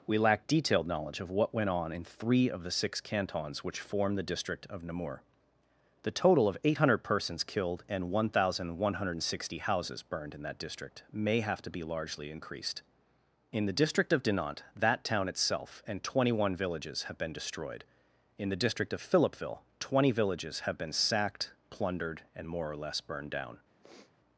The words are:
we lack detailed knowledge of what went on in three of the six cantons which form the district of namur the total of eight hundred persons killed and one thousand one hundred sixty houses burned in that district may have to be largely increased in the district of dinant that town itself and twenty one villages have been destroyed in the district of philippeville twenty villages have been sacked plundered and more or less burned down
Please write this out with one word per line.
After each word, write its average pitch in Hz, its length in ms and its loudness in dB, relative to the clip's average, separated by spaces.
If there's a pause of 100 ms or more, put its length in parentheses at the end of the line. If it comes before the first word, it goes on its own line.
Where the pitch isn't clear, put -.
we 107 100 4
lack 107 300 4
detailed 104 400 4
knowledge 78 320 -4
of 90 100 -6
what 98 240 2
went 107 160 2
on 85 220 0
in 85 120 -6
three 123 460 2
of 90 140 -6
the 87 80 -6
six - 300 -2
cantons 85 640 -2
which 90 160 -4
form 101 360 0
the 95 80 0
district 85 440 -4
of 90 160 -8
namur 85 380 -6 (840)
the 110 80 -2
total 156 360 6
of 92 160 0
eight 151 160 2
hundred 135 220 6
persons 95 440 -2
killed 90 460 -2
and 92 200 -2
one 107 200 2
thousand 92 480 2
one 101 180 0
hundred 87 260 -4
sixty - 360 -6
houses 87 440 -2
burned 76 320 -8
in 73 100 -12
that 71 140 -8
district - 540 -12
may 107 300 2
have 104 220 -2
to 87 60 -8
be 85 140 -8
largely 80 480 -6
increased - 500 -10 (680)
in 107 140 0
the 95 80 0
district 160 400 2
of 135 100 2
dinant 87 360 0 (140)
that 110 300 2
town 98 240 0
itself - 580 -2
and 98 160 -6
twenty 123 360 2
one 98 180 2
villages 80 480 -4
have - 140 -10
been 80 160 -4
destroyed 71 500 -8 (540)
in 101 100 -4
the 98 80 0
district 104 380 -2
of 92 80 -8
philippeville 90 580 2 (200)
twenty 135 320 4
villages 92 500 -2
have 92 160 -4
been 80 160 -8
sacked - 580 -2 (180)
plundered 85 520 -4 (120)
and 80 140 -10
more 82 240 -4
or 73 60 -8
less 76 240 -6
burned 73 300 -8
down 67 280 -8 (800)